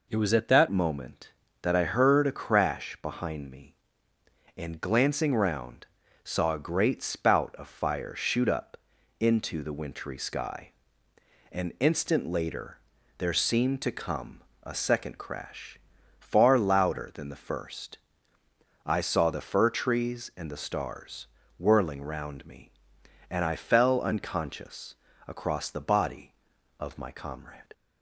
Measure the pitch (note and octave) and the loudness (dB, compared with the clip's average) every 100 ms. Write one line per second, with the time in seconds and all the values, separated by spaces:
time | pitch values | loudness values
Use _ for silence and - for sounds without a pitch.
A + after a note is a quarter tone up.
0 | _ A2 G#2 A2 - C3 D#3+ F#2+ E2+ D2 | _ 0 4 2 6 6 6 4 2 0
1 | B1+ - - _ _ _ F2 F2+ D#2+ A#2 | -8 -16 -20 _ _ _ 2 2 2 4
2 | C3 C#3+ C#3 - - G#2+ F2 C#2+ - - | 6 6 2 -2 2 4 4 -2 -10 -8
3 | D#2 - E2 D#2 C#2 C2+ C#2+ _ _ _ | -8 -6 -6 -6 -10 -14 -20 _ _ _
4 | _ _ _ _ _ - E2+ D#2+ F2 A2+ | _ _ _ _ _ -10 -8 -6 2 4
5 | C#3 C#3+ D#3 B2 F#2+ D2 B1 A#1+ - _ | 4 2 0 2 2 0 -8 -14 -20 _
6 | _ _ - - E2 D#2 D2 F2+ A2+ - | _ _ -6 0 0 0 -2 2 2 0
7 | - - A#2 F#2 C#2+ - D#2 - D2+ D2 | -8 0 4 4 2 -10 -18 -4 -2 -2
8 | G#1+ - - B2 A#2 B1+ - - _ _ | -6 -6 -2 0 2 0 -4 -20 _ _
9 | _ _ A2+ A2+ - E2 D2 D2 D2 - | _ _ 2 2 0 -6 -6 -6 -8 -8
10 | C#2+ C2 - C#2+ A1+ - - _ _ _ | -10 -8 -6 -4 -6 -8 -14 _ _ _
11 | _ _ _ _ _ F2 F2+ - D3 E3 | _ _ _ _ _ -6 -6 2 2 2
12 | - D#3+ C#2+ F2 E2 C2+ A1+ - _ _ | 0 -2 0 -2 -2 -4 -10 -16 _ _
13 | _ - F2 E2+ - A#2 B2+ C3+ C3 - | _ -4 -2 0 0 2 2 0 -4 -6
14 | - D2 A1 G1+ _ _ - - - A#2+ | -6 -6 -6 -16 _ _ -10 -6 0 0
15 | D2+ - - - - - - - _ _ | 0 -12 -10 -10 -10 -16 -18 -20 _ _
16 | _ _ - G#2+ A#2+ C3 G2 F#2+ F#2 D2+ | _ _ 2 6 8 6 4 4 4 0
17 | A#1 - C#2+ C#2 - C#2 - - - - | -8 -10 -10 -10 -6 -6 -6 -14 -14 -18
18 | _ _ _ _ _ _ _ _ D2 E2+ | _ _ _ _ _ _ _ _ -2 -2
19 | - F#2+ E2 D#2 - G2 A2+ - - A#2+ | 2 2 2 0 -2 2 2 0 -2 0
20 | A#2+ A#2+ - - E2 C#2 - D#2 C2 G#1 | -2 -6 -12 -10 -10 -8 -6 -6 -6 -8
21 | - - - _ _ - F#2 A2 E2+ C#2+ | -14 -18 -18 _ _ -2 4 4 4 -4
22 | C#2+ D2+ D2+ C#2 C#2 C2 - _ _ _ | -6 -6 -6 -10 -16 -20 -20 _ _ _
23 | - - - F2 E2+ D#2+ - A#2 B2+ C3 | -20 -20 -6 -2 -2 -4 2 4 4 2
24 | F#2+ G2 - F2 D#2 - - - - - | 0 -2 -2 -4 -4 -10 -14 -16 -16 -18
25 | _ _ - D2+ F2 D2+ - D2+ C#2+ G#2 | _ _ -16 -6 -4 -4 -4 -8 0 2
26 | D#2 - - _ _ _ _ _ D2+ - | 2 -6 -18 _ _ _ _ _ -10 -8
27 | B1+ - D2 C2 B1+ - - - _ _ | -12 -10 -10 -10 -14 -20 -20 -20 _ _